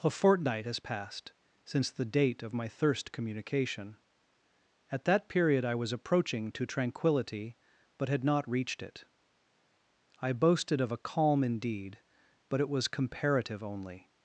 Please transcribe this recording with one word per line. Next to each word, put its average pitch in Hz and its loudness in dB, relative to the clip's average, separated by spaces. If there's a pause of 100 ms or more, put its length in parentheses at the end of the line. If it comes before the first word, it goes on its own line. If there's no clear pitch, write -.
A 160 4
fortnight 139 4
has 117 -6
passed - -8 (320)
since 135 0
the 131 -4
date 135 2
of 113 -8
my 117 -2
thirst - 0
communication. 110 -4 (920)
At 135 -4
that 202 2
period 147 4
I 120 0
was 117 -2
approaching 120 0
to 127 -2
tranquillity, 120 -2 (400)
but 131 -2
had 135 0
not 147 0
reached 127 -2
it. - -14 (1200)
I 131 0
boasted 156 4
of 117 0
a 117 -2
calm 147 2
indeed, 107 -4 (500)
but 135 0
it 139 0
was 139 0
comparative 127 -2
only. 95 -10 (140)